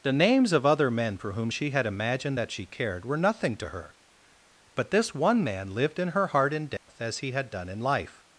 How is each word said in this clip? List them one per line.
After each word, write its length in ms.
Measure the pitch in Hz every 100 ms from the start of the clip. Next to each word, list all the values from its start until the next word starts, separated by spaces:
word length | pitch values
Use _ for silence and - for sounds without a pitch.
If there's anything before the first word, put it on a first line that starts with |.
The 100 | 139
names 380 | 135 190 262 240
of 140 | 160
other 240 | 135 151 135
men 300 | 117 113 101
for 160 | 107
whom 160 | 98 113
she 240 | - 147
had 160 | 135 110
imagined 500 | 98 110 127 143
that 160 | 135 110
she 140 | -
cared 400 | 92 - 117 90
were 120 | 113 151
nothing 380 | 185 220 165 104
to 120 | 85
her. 260 | 90 80 _ _ _ _ _ _ _ _
But 160 | - 117
this 240 | 202 220
one 260 | 139 170 233
man 300 | 139 95 98
lived 280 | 101 147 -
in 100 | 180
her 180 | 180 190
heart 260 | 143 139
in 140 | 156 151
death 340 | 101 _ -
as 180 | 117 -
he 120 | 135
had 180 | 127 131
done 200 | 95 90
in 100 | 101
life. 460 | 123 131 82 - _